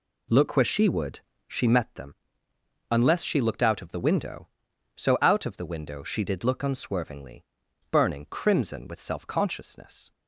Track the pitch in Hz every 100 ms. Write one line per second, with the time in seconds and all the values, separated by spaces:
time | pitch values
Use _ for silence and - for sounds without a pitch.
0 | _ _ _ 117 147 - 120 - 208 92
1 | 71 - _ _ _ - 117 123 - -
2 | 69 - _ _ _ _ _ _ _ 117
3 | 123 175 - 147 113 - 117 107 87 90
4 | 127 185 - 52 - _ _ _ _ -
5 | - 127 151 202 120 - 82 82 73 71
6 | - - 101 92 120 131 139 135 - 92
7 | 80 71 67 57 _ _ _ _ _ 156
8 | 117 71 73 - 208 185 104 64 64 85
9 | - 76 - - - - - - - -
10 | - _